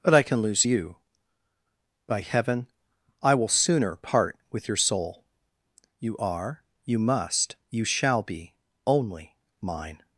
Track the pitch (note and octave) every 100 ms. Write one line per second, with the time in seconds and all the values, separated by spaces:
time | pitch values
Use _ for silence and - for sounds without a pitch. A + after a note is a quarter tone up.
0 | - D#3 C3+ B2 G#2+ G2+ A#2+ A#2+ E2 F2
1 | _ _ _ _ _ _ _ _ _ _
2 | - G#2 F2+ B2 A#2 B2 B2 _ _ _
3 | _ _ C#3 C#3 A2 - - E3 G#2 E2
4 | - B2 F2 - _ A2+ - G#2 - G2
5 | E2 - _ _ _ _ _ _ _ _
6 | A2+ G#2+ G2 E2+ G2+ D3+ _ _ - A#2
7 | A2+ C3 E2+ - - - _ A2+ A2 -
8 | C#3 A#2+ G#2 E2 E2 _ _ _ - C#3+
9 | A2+ E2+ D#2+ _ _ _ F#2+ D#2+ D#2 D#2+
10 | _